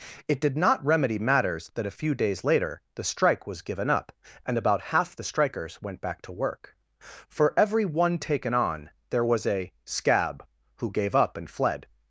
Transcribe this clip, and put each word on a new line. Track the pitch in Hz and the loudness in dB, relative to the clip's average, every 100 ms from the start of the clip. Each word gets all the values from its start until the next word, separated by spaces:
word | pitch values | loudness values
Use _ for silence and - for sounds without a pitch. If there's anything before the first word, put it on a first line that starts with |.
| - - - | -18 -14 -4
It | 135 | 0
did | 147 135 | 0 2
not | 185 254 | 2 2
remedy | 143 160 127 107 | 2 2 2 0
matters | 113 135 98 82 - | 2 2 2 -4 -8
that | - | -6
a | 101 | -6
few | - 156 | -4 -4
days | 127 107 92 | 0 0 0
later | 131 156 85 73 _ | 2 2 0 -6 _
the | - | -8
strike | 101 - 180 135 | -8 2 2 2
was | - 90 | -6 -10
given | - 95 120 | -6 -4 0
up | 127 - _ - - - | 0 -2 _ -20 -10 -4
and | 120 | 0
about | 110 101 | 2 0
half | - 156 175 | 2 0 0
the | - | -8
strikers | 101 - 143 98 82 - | -6 0 0 -2 -10 -8
went | 104 95 | -10 -6
back | 92 80 | -6 -6
to | - | -10
work; | 92 127 - - _ _ _ | -6 -4 -6 -18 _ _ _
for | - - - - 151 | -20 -20 -16 2 4
every | - 202 220 | 4 2 2
one | 202 151 175 175 | 0 2 2 0
taken | - 147 120 | 0 -2 0
on, | 123 101 78 76 _ _ | 0 0 -4 -10 _ _
there | 123 | 0
was | 120 117 | 2 2
a | 113 98 90 _ | 2 -2 -4 _
"scab" | - - - 113 82 73 - _ _ _ | -10 -2 2 2 0 -6 -18 _ _ _
who | 113 | -4
gave | 104 101 | -2 0
up | 139 117 - | 2 0 -2
and | 82 | -12
fled. | - 127 71 - _ _ | -2 -2 -2 -10 _ _